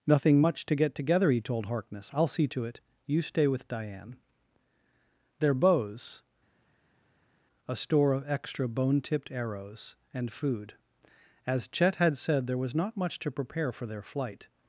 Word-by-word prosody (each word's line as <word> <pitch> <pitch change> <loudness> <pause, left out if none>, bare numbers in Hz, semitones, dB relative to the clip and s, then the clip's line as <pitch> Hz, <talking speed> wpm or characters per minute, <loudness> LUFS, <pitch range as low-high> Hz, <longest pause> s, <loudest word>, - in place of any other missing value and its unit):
"Nothing 150 0 +7
much 165 +3 +3
to 155 - +2
get 155 0 +2
together," 170 +5 +3
he 120 -3 +3
told 115 -1 -3
Harkness. 105 -3 -6
"I'll 160 +4 +3
see 150 +2 +2
to 125 - -4
it; 115 +1 -8 0.3
you 150 +3 +1
stay 155 -2 +2
with 130 -1 -3
Diane." 110 -1 -9 1.3
Their 150 -2 +5
bows, 130 - +2 1.5
a - - -3
store 145 -3 +4
of 135 +2 -2
extra 140 -2 -3
bone 130 +4 +1
tipped 150 -2 -3
arrows, 110 -4 -7 0.2
and 120 -3 -4
food: 120 -8 -4 0.7
as 130 -1 -1
Chet 180 +2 +3
had 170 -5 +4
said 135 -2 0
there 125 0 -1
was 130 0 -3
not 200 +8 -1
much 180 -3 -3
to 150 - -4
prepare 140 +1 -3
for 120 - -9
their 110 -2 -8
flight. 125 -2 -7
135 Hz, 165 wpm, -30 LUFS, 120-150 Hz, 1.5 s, Nothing